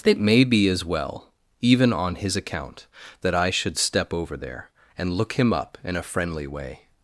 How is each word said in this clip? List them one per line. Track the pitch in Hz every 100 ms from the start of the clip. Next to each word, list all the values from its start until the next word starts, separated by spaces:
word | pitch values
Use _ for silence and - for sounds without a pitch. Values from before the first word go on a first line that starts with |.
It | - -
may | 104 117
be | 131 113 98
as | 92
well, | 87 80 69 - - _ _ _
even | 120 123 127
on | 87 90 90
his | 101 95
account, | - 82 67 - - - - -
that | 92
I | 87 90
should | - 101 78
step | - 101 87
over | 85 82 73
there, | - 64 - _ _ -
and | 90
look | 90 110
him | - 120
up | 82 - -
in | - 87
a | -
friendly | 92 87 80 71
way. | 71 65 67 _ _